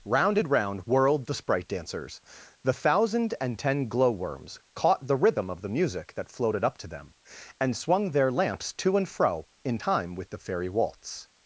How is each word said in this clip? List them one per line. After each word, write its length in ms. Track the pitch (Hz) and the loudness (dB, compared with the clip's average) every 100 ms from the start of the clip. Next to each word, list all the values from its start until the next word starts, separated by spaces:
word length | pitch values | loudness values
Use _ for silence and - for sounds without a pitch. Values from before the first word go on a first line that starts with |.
Round 360 | 101 127 180 208 | 0 2 4 2
and 120 | 160 | 4
round 340 | 135 101 98 | 2 2 -4
whirled 400 | 101 131 135 147 | 2 4 4 2
the 80 | 127 | -2
sprite 340 | 139 - 95 87 | -6 0 0 0
dancers; 540 | 95 80 90 71 - _ - - _ | -6 -6 -8 -10 -14 _ -20 -20 _
the 80 | 127 | -2
thousand 640 | 127 156 170 220 233 226 - | 2 2 2 2 0 -2 -2
and 180 | 127 113 | -4 -2
ten 300 | 143 139 123 | 0 0 0
glowworms 720 | 117 127 101 87 69 - - _ | 4 4 2 -4 -8 -14 -18 _
caught 340 | - 165 - 131 | 0 2 2 0
the 100 | 135 | 4
rhythm 320 | 202 120 92 | 4 2 -4
of 120 | 90 | -6
the 60 | 98 | -4
music 460 | 120 170 87 - | 0 0 -2 -8
that 140 | - 90 | -10 -10
floated 320 | - 117 104 | -2 0 2
up 140 | 117 - | 0 -2
to 100 | 95 | -14
them, 280 | 78 73 _ - - - - | -14 -16 _ -20 -20 -20 -2
and 160 | 131 | -2
swung 360 | 117 - 185 202 | 0 0 0 2
their 200 | 143 131 | 2 2
lamps 400 | 127 175 95 - | 2 0 -2 -8
to 200 | - 185 | -2 0
and 140 | 196 190 | 2 -2
fro 360 | - 135 82 - _ | 0 0 0 -8 _
in 120 | 135 | -4
time 400 | 117 - 175 87 | -2 0 0 -2
with 140 | 90 92 | -8 -10
the 80 | 101 | -10
fairy 320 | - 90 90 | -6 -4 -2
waltz. 600 | 101 95 - - - - _ | 0 -2 -4 -16 -16 -18 _